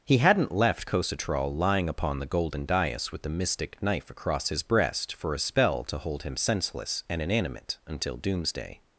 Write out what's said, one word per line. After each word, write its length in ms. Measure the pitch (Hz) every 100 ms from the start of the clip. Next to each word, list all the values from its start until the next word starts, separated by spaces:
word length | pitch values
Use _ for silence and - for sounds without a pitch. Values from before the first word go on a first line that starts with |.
He 140 | - 131
hadn't 340 | 156 202 -
left 360 | 92 113 - -
Khosatral 680 | 92 90 - - 71 69 73
lying 340 | 92 98 85
upon 300 | 76 78 69
the 60 | 69
golden 400 | 85 82 71 71
dais 460 | 90 80 60 -
with 100 | 78
the 80 | 76
mystic 520 | 82 90 - 87 -
knife 280 | 101 85 -
across 400 | - - 73 -
his 120 | 76
breast 520 | - 113 73 - -
for 200 | - 80
a 40 | 71
spell 460 | - - 117 65
to 140 | - 71
hold 260 | 85 73
him 120 | - 65
senseless 680 | - 104 - - - - -
and 120 | 82
inanimate 560 | 78 113 80 57 - - -
until 300 | 76 - 62
doomsday. 680 | 98 92 78 - 50 - _